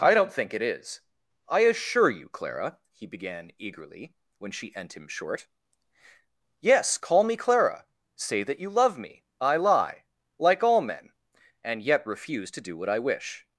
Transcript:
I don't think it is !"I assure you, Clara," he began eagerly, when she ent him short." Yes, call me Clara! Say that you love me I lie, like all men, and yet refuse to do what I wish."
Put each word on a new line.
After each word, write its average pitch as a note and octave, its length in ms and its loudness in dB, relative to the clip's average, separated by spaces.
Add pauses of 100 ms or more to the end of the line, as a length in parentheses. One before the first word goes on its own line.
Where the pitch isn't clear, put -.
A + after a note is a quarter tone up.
I F#3 120 6
don't G3 180 2
think A2 180 -4
it G#2+ 120 -4
is - 380 -6 (460)
!"I F3+ 120 0
assure A3+ 500 4
you, E2+ 180 -6
Clara," D2+ 520 -8 (120)
he - 140 -16
began F2 540 -12
eagerly, E2+ 560 -16 (240)
when G2+ 120 -12
she - 240 -12
ent F2+ 220 -12
him D2+ 100 -18
short." - 380 -10 (1160)
Yes, A3+ 360 4
call F3+ 260 4
me A3+ 140 0
Clara! G#3+ 480 2 (320)
Say - 260 -2
that C#3 180 -4
you F#3+ 100 -8
love A3 280 2
me - 260 -14 (180)
I C#3+ 160 2
lie, C3+ 460 2 (340)
like F#3 260 4
all A#3 160 6
men, G2+ 320 -8 (500)
and A2+ 200 -6
yet C3+ 240 2
refuse G#2+ 460 -6
to C#3 100 -14
do F2+ 160 -10
what F#2 100 -4
I G#2 100 0
wish." - 480 -4 (120)